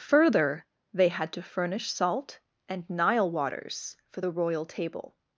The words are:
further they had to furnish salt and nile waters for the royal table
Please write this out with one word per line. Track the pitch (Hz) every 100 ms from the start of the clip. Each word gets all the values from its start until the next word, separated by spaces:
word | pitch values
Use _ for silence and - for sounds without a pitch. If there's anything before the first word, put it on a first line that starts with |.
further | - 294 320 202 147 151 _ _ _
they | 185 175
had | 175 160
to | -
furnish | 180 - 180 196 -
salt | - 180 214 285 - _ _ -
and | 185 170
nile | 175 175 233 185
waters | 165 135 - - - - - _
for | -
the | 185
royal | 170 170 165
table | - - 165 - - _ _